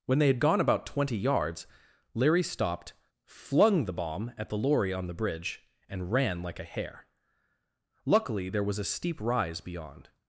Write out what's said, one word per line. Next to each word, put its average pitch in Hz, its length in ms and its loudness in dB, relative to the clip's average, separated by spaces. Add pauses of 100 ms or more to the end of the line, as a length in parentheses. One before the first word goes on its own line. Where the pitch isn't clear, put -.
When 135 140 2
they 151 80 6
had 131 120 4
gone 160 200 4
about 127 260 2
twenty 139 320 -2
yards, 95 500 0 (460)
Larry 156 300 4
stopped, - 500 -4 (320)
flung 175 600 2
the 92 80 -4
bomb 87 440 -4
at 107 120 -6
the 107 80 -2
lorry 110 360 2
on 92 140 -4
the 87 60 -6
bridge, 87 520 -4 (220)
and 90 240 -6
ran 104 300 0
like 87 180 -8
a 87 60 -10
hare. - 420 -10 (1000)
Luckily 120 440 2
there 101 160 0
was 101 140 0
a 101 60 -4
steep - 360 -4
rise 104 400 -2
beyond 78 500 -12 (180)